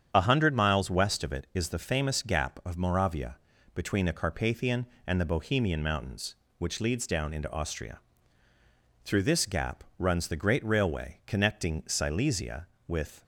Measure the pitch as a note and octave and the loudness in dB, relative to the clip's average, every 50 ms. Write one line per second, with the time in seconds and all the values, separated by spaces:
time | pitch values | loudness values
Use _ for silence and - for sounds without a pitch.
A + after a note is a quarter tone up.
0 | _ _ - G#2 F2+ A#2+ C3 D#3 D3+ D#3 C#3 A#2 G#2 G2+ G2 G2 F#2 - F#2 F2 | _ _ 2 2 4 6 4 6 4 4 4 4 4 6 6 4 2 2 2 2
1 | G2 G#2 - - - C#2+ C#2 C2+ - _ _ F#2 E2 - - E2+ - - B2+ C3+ | 2 2 0 -4 -4 -6 -6 -8 -8 _ _ -2 -2 -2 -4 -6 -4 -2 0 0
2 | C#3 C3+ C3 - - G#2 F#2 D#2 B1+ C2 - - _ F2+ E2 F2 F2+ F2+ F2+ F#2 | 0 0 -2 -4 -2 0 0 0 0 0 -6 -10 _ -8 -4 -2 0 2 2 2
3 | F#2+ F#2+ D#2+ D2 B1+ A#1+ B1 _ _ _ _ _ _ - _ - E2+ - - G2+ | 2 2 0 -4 -6 -6 -10 _ _ _ _ _ _ -10 _ -8 -6 -2 0 2
4 | F#2 F2 D#2+ - - E2 - - A2 A2+ A2+ - - B2 B2 B2 B2 - - - | 2 2 0 0 -2 -4 -2 0 -2 -2 0 0 -2 -2 -2 -2 -4 -8 -12 -14
5 | - - F2+ F2+ E2+ D2+ F2 D#2 - - C#3 C3 A#2+ G2 E2 D#2 D2+ D#2 D#2 C#2+ | -4 -2 0 0 2 0 0 -2 0 0 0 2 2 2 0 0 0 -2 -2 -2
6 | A#1+ C2 A1+ - - - - _ _ _ _ _ F2 F2 - - G#2+ A#2 B2+ A#2+ | -4 -8 -12 -10 -12 -12 -12 _ _ _ _ _ -6 -6 -4 -2 -2 -2 -2 -2
7 | - - F2+ D#2+ D2+ D2 D#2 D2+ D2 - B1 D2+ D2+ - - - A1+ A1 - - | -4 -4 -2 -2 -2 -2 -4 -6 -6 -4 -4 -4 -6 -6 -6 -10 -12 -12 -14 -16
8 | _ _ _ _ _ _ _ _ _ _ _ _ _ _ _ _ _ _ _ _ | _ _ _ _ _ _ _ _ _ _ _ _ _ _ _ _ _ _ _ _
9 | _ - - G2+ F#2 B2 E3+ E3 - - - E2 C2 B1+ - _ - - _ - | _ 2 2 2 4 4 2 2 0 0 0 -2 -2 -2 -6 _ -18 -20 _ 0
10 | E2+ F2+ F2 E2+ - - E2+ D#2+ - G2+ A#2+ - - G#2+ A2 G#2+ G2+ F2 C#2+ B1 | 2 2 2 2 0 -2 -6 0 2 2 2 2 2 0 2 2 2 2 0 -4
11 | B1+ B1 - _ _ - - G2 G2+ G#2+ - - - E2+ D#2 D#2+ - - - - | -8 -10 -14 _ _ -4 0 2 2 2 2 0 -4 -2 -2 -4 -4 -4 -4 -2
12 | D#2 D2 D2 F#2 C3+ D#3 A#2+ E2+ C2 A#1 A1+ C#2 E2+ _ _ _ _ - E2+ D#2+ | -2 0 0 0 0 0 0 -2 -4 -8 -8 -10 -12 _ _ _ _ -4 -2 -2
13 | D2 - - - _ | -2 -4 -8 -20 _